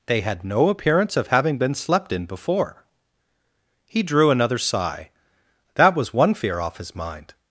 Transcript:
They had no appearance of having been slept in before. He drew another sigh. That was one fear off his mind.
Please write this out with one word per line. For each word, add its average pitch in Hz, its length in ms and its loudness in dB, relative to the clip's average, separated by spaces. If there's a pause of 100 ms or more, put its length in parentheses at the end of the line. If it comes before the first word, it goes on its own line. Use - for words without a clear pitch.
They 117 140 0
had 92 220 -6
no 107 260 2
appearance 190 460 0
of 120 120 -2
having 135 300 2
been 131 180 -2
slept 185 360 -2
in 90 140 -4
before. 160 600 -4 (1000)
He 220 180 -4
drew 151 280 4
another 120 260 2
sigh. 82 540 -4 (640)
That 175 200 6
was 143 180 -4
one 156 200 4
fear 92 260 -4
off 85 180 -6
his - 180 -14
mind. 80 380 -10 (160)